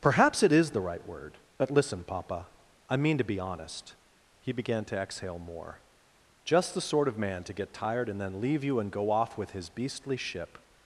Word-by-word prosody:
Perhaps 280 +6 +7
it - - +8
is 160 0 +7
the - - 0
right 85 -2 -6
word; - - -13 0.2
but 135 - +2
listen, 140 -10 +3
papa. - - -7 0.4
I 130 - +2
mean 150 +1 +3
to - - +4
be 105 -5 -3
honest." 90 -4 -8 0.5
He - - -3
began 120 -3 -2
to 100 - -6
exhale 95 -2 -5
more. 85 -1 -12 0.6
"Just 175 +4 +4
the 185 - -2
sort 150 -5 +2
of 115 -5 -1
man 95 -4 -3
to - - -10
get - - -6
tired 115 +2 -2
and 100 -1 -5
then 95 0 -6
leave 140 +3 +1
you 140 -3 +1
and 100 -3 -4
go 100 +2 0
off 115 +2 +1
with 105 -2 -6
his 90 -4 -9
beastly 130 +4 -4
ship. - - -6
115 Hz, 210 wpm, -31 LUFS, 95-140 Hz, 0.6 s, it